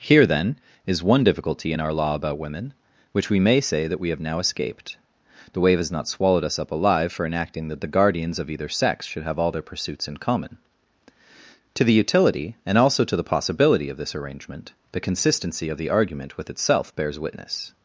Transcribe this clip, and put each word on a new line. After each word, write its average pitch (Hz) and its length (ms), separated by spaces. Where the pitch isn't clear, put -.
Here, 151 220
then, 85 320
is 87 160
one 123 200
difficulty 82 500
in 78 80
our 78 120
law 76 220
about 73 240
women, 78 340
which 101 160
we 101 100
may 117 220
say 80 260
that 82 140
we 87 80
have 76 120
now 80 180
escaped; - 580
the 92 80
wave 90 160
has 82 140
not 78 180
swallowed 92 340
us 76 160
up 78 140
alive 85 400
for 85 140
enacting 82 420
that 78 140
the 78 140
guardians 85 420
of 76 100
either 76 180
sex - 380
should 80 200
have 80 140
all 85 120
their 82 100
pursuits - 480
in 76 80
common; 113 400
to 131 100
the 113 80
utility 110 640
and 98 140
also 127 260
to 101 120
the 82 140
possibility 82 600
of 69 80
this 73 160
arrangement 71 580
the 92 120
consistency 90 640
of 76 80
the 76 140
argument 73 480
with - 100
itself - 460
bears 76 240
witness. - 640